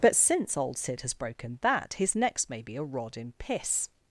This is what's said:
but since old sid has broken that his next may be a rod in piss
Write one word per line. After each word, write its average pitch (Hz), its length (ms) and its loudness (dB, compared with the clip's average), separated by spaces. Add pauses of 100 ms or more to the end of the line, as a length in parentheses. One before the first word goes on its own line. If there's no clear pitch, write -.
but 240 140 8
since - 420 2
old 131 200 -2
sid - 240 -4
has 123 120 -4
broken 120 480 -8
that 247 320 2
his 190 220 0
next 233 340 0
may 113 140 -10
be 107 120 -10
a 143 80 -4
rod 131 340 -6
in 120 200 -10
piss - 500 -2 (220)